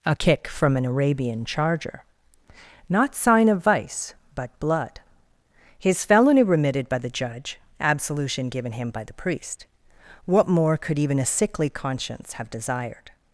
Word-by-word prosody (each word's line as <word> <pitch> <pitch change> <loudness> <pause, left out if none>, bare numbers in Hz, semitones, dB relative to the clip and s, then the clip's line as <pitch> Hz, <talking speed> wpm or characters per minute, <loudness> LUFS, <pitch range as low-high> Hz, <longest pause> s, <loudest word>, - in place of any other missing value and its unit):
A 155 - +2
kick 160 -1 +2
from 140 -4 +1
an 130 - -1
Arabian 130 -3 -1
charger; 155 +4 -3 0.8
not 260 +9 +1
sign 225 -2 +6
of 200 -5 +1
vice, 210 +2 0 0.2
but 130 -3 -8
blood. 160 +1 -3 0.8
His 185 -1 +1
felony 255 +6 +7
remitted 145 - +1
by 130 -1 -2
the 125 - -7
judge, 125 0 -7 0.2
absolution 145 -3 -1
given 125 -2 -6
him 120 0 -6
by 110 -1 -9
the - - -19
priest, - - -7 0.6
what 190 0 +4
more 160 -3 +3
could 155 -1 -4
even 140 -2 +1
a 130 - -1
sickly 185 - 0
conscience 130 -2 -7
have 115 -1 -11
desired. 120 +1 -7
145 Hz, 150 wpm, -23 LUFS, 125-175 Hz, 0.8 s, felony